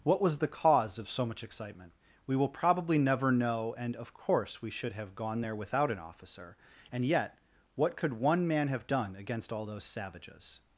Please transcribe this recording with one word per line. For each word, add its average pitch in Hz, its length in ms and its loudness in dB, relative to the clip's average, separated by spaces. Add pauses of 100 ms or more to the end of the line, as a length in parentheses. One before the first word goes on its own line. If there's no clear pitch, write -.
What 185 180 4
was 165 180 4
the 156 80 0
cause 127 500 4
of 107 120 -8
so 127 160 0
much 113 180 -8
excitement 90 500 -12 (340)
we 135 80 0
will 135 140 2
probably 170 480 2
never 135 340 4
know 117 460 2
and 120 180 -4
of 117 180 -12
course - 480 0
we 110 100 -6
should 117 220 -6
have 98 220 -8
gone 113 260 -4
there 113 160 -4
without 127 340 0
an 107 100 -2
officer, 87 580 -14 (340)
and 123 140 0
yet, 131 320 0 (380)
what 156 220 2
could 151 160 0
one 156 340 2
man 151 200 2
have 131 200 -2
done 110 280 0
against 107 360 -6
all 110 140 -4
those 104 200 -8
savages! 90 760 -12 (180)